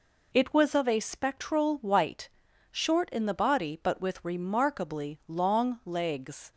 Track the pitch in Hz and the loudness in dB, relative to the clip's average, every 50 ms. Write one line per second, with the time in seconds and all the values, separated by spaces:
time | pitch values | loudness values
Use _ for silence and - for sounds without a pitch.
0 | _ _ _ _ _ _ - 247 262 - - 302 302 285 - 285 262 247 220 220 | _ _ _ _ _ _ 2 2 2 4 6 4 4 6 4 2 2 2 0 0
1 | - - - - - 269 269 _ - - 320 302 302 302 302 277 - 196 196 190 | -2 -6 -8 -4 -4 -4 -4 _ -8 -2 0 0 2 0 0 -2 0 2 4 4
2 | 160 - - - - - _ _ _ _ _ _ _ _ - - - - 320 339 | 4 2 -4 -14 -18 -20 _ _ _ _ _ _ _ _ -8 -4 0 2 2 2
3 | 349 - - 226 220 208 190 - 202 254 285 262 180 147 156 - _ 180 - - | 2 0 -4 -2 -2 -2 0 0 2 2 2 0 0 -4 -8 -2 _ -2 -2 0
4 | 180 190 185 - - 175 175 180 175 185 202 233 269 294 285 - 180 151 156 151 | -2 -4 -4 -4 -6 -6 -4 -4 -4 -2 0 2 0 0 0 -4 -6 -6 -4 -6
5 | 147 147 156 - _ - 160 170 180 190 208 226 247 254 240 226 _ 180 170 170 | -6 -6 -8 -12 _ -8 -4 0 0 2 2 2 0 0 -4 -6 _ -6 -4 -2
6 | 175 165 147 135 131 147 139 - - - _ | -2 -2 -4 -4 -8 -12 -16 -16 -18 -20 _